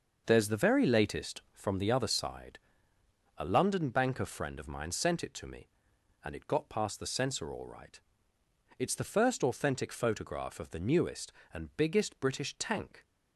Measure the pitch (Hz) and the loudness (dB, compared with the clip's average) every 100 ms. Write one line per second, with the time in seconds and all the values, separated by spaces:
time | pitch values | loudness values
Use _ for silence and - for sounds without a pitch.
0 | _ _ - 117 104 107 190 277 202 113 | _ _ 6 6 6 2 4 6 6 6
1 | 104 78 - - _ - - 95 101 127 | 4 0 -6 -12 _ -4 -2 0 2 2
2 | 107 - 67 65 64 - _ _ _ _ | 0 -2 -4 -8 -16 -20 _ _ _ _
3 | _ _ _ - 76 110 190 196 147 127 | _ _ _ -8 2 4 4 2 0 2
4 | 131 127 95 - 76 69 78 71 78 - | 0 0 -6 -4 -8 -6 -10 -8 -6 -2
5 | 170 175 - - 65 65 - _ _ _ | 0 0 -6 -10 -14 -14 -18 _ _ _
6 | _ _ - 73 - 139 - 113 107 - | _ _ -10 -10 -2 -4 -2 -4 -4 -4
7 | - - 135 131 76 64 62 60 62 - | -6 -2 -2 -4 -8 -8 -12 -16 -20 -20
8 | _ _ _ _ _ _ _ - 131 - | _ _ _ _ _ _ _ -6 -4 -2
9 | 127 196 247 - 135 - 147 131 110 - | 0 4 2 4 0 2 0 0 -4 0
10 | 117 107 90 73 67 - 82 82 98 165 | 0 0 -4 -6 -6 -8 -10 -4 2 2
11 | 90 - - - - 170 80 - 160 202 | 2 -4 -14 -16 -14 -10 -10 -2 0 2
12 | 202 - 135 - 139 - - 214 - - | -2 -2 -2 -2 -8 -6 -4 -4 -4 -16
13 | _ _ _ | _ _ _